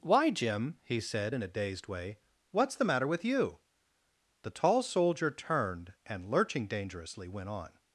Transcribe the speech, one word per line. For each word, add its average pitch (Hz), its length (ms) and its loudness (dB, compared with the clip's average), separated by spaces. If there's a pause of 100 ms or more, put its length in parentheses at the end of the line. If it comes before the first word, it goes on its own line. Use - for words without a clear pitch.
"Why, 262 280 6
Jim," 120 500 0
he 117 200 0
said, 107 340 -2
in 127 100 -2
a 95 60 -4
dazed 98 400 -4
way, 95 320 -8 (320)
"what's 262 240 2
the 277 80 0
matter 135 240 2
with 170 160 -2
you?" 220 360 0 (840)
The 110 80 -8
tall 214 320 4
soldier 175 500 2
turned 92 640 -4 (120)
and, 95 240 -8
lurching 135 380 0
dangerously, 92 640 -8
went 95 180 -8
on. 101 320 -10 (140)